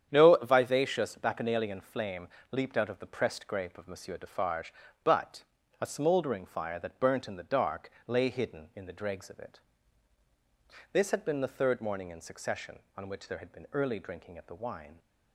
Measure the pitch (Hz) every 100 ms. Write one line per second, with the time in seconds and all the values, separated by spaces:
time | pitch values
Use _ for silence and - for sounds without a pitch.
0 | _ 143 160 175 117 131 120 131 135 -
1 | 104 - 113 107 117 117 110 95 - 120
2 | 104 90 87 - _ 127 131 120 104 95
3 | - - 120 - - 101 90 - 90 87
4 | - 85 - - 92 82 - - - _
5 | - 147 - - _ _ _ _ 113 -
6 | 147 185 151 101 92 - 82 85 92 _
7 | 127 131 - 90 87 135 90 80 - -
8 | - 120 127 123 110 82 78 - 90 87
9 | 104 95 - - - - _ _ _ _
10 | _ _ _ _ _ _ _ - - 175
11 | 202 202 165 143 127 - 135 123 110 98
12 | 90 82 - - - 104 - - _ -
13 | 98 98 - 87 87 - 82 143 139 104
14 | - 87 - 85 - 87 120 92 76 82
15 | _ _ _